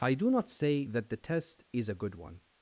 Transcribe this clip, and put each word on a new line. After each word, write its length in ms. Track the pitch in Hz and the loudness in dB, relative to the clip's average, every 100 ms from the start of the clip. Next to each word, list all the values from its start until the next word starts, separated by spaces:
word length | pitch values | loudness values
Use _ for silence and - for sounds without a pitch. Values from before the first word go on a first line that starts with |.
I 120 | 127 | 2
do 160 | 135 220 | 4 4
not 180 | 254 - | 2 0
say 380 | - 147 143 135 | 0 2 2 2
that 240 | 113 107 | -2 -2
the 80 | 113 | -8
test 480 | - 165 - - _ | -2 -2 -2 -14 _
is 160 | 123 110 | -2 -2
a 80 | 92 | -2
good 180 | 101 | -4
one." 280 | 87 78 87 _ _ | -6 -14 -16 _ _